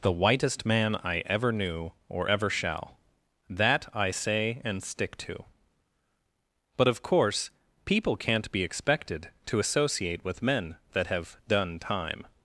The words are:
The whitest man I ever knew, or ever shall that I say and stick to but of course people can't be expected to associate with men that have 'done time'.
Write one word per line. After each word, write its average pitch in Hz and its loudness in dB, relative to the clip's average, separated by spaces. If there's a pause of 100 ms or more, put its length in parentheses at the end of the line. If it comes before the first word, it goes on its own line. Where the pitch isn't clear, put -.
The 98 4
whitest 110 2
man 110 2
I 87 -2
ever 113 2
knew, 85 -2 (180)
or 87 -2
ever 104 2
shall - -4 (520)
that 107 2
I 98 0
say 110 -2
and 98 -4
stick - -6
to - -12 (1300)
but 127 6
of 120 0
course 127 2 (340)
people 190 0
can't 110 0
be 95 -2
expected 90 -2 (180)
to 113 0
associate 101 0
with 92 -4
men 117 -2 (160)
that 92 0
have 87 -4 (100)
'done 92 2
time'. 85 -4 (200)